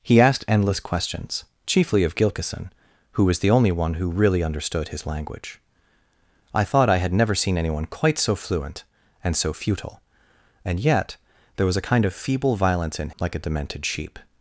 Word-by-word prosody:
He 120 -1 +7
asked 130 +2 +5
endless 100 -3 +2
questions, - - -4 0.2
chiefly 150 - +3
of 85 0 -1
Gilkison, 110 -2 -1 0.4
who 100 - +3
was 90 -2 +2
the 100 +3 +3
only 120 -4 +6
one 85 -1 -2
who 90 +2 -3
really 90 -1 +2
understood 75 -2 -4
his - - -9
language. 75 0 -9 0.9
I 105 - +3
thought 130 +4 +4
I 95 - +5
had 90 0 -2
never 105 +1 +3
seen 95 -1 +1
anyone 80 -2 -2
quite 155 - 0
so 105 - +2
fluent - - -6 0.4
and 85 -3 -1
so 80 - +1
futile, - - -5 0.6
and 90 0 -3
yet - - +1 0.4
there 95 - +2
was 90 - +1
a - - 0
kind 115 +2 +2
of 95 - -1
feeble 135 +3 -1
violence 90 -5 0
in 75 0 -6
like 90 0 -4
a - - -3
demented 75 -4 -6
sheep. - - -4
95 Hz, 185 wpm, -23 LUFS, 85-110 Hz, 0.9 s, He